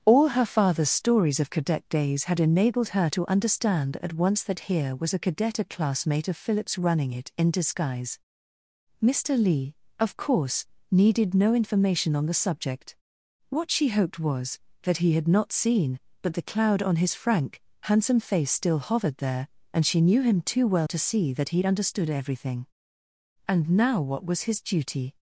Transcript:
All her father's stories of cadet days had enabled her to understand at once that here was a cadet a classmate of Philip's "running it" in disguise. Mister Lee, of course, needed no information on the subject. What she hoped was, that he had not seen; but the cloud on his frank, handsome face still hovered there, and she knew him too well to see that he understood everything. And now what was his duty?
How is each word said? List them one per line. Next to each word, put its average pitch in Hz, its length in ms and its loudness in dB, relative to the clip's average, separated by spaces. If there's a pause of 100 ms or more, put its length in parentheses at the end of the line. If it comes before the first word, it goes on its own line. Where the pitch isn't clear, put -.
All 277 260 6
her 247 180 0
father's 175 420 2
stories 185 500 2
of 147 120 -2
cadet 151 380 -2
days 143 340 0
had 175 160 -2
enabled 196 500 2
her 185 220 0
to 170 160 -2
understand 190 720 0
at 170 140 -6
once 190 260 0
that 185 200 -6
here 143 340 -2
was 156 180 -4
a 185 60 -2
cadet 214 400 -2
a 214 40 -2
classmate 147 640 -2
of 175 80 -2
Philip's - 400 -4
"running 165 380 0
it" 123 240 -10
in 170 140 2
disguise. 131 680 -4 (840)
Mister 269 380 0
Lee, 151 380 0 (240)
of - 180 -2
course, 160 480 -2 (240)
needed 196 460 4
no 202 180 4
information 196 640 0
on 147 100 0
the 165 80 -2
subject. - 600 -4 (540)
What 330 200 -4
she 294 200 0
hoped 202 280 0
was, 135 400 -4 (260)
that 175 180 0
he 170 120 4
had 156 140 0
not 196 240 2
seen; 175 480 0 (240)
but 175 100 -2
the - 160 -6
cloud 214 320 0
on 190 140 0
his 175 180 0
frank, - 480 -2 (200)
handsome 220 400 2
face 160 280 -2
still 160 300 0
hovered 190 380 -2
there, 131 320 -4 (220)
and 165 140 0
she 170 160 2
knew 196 220 4
him 214 180 2
too 254 240 0
well 180 240 0
to - 80 -6
see 156 380 -2
that 143 140 -2
he 180 140 0
understood 190 460 -2
everything. 131 560 -4 (840)
And 170 220 0
now 220 320 2
what 135 240 -4
was 175 240 -4
his 220 100 -4
duty? 139 560 -4 (160)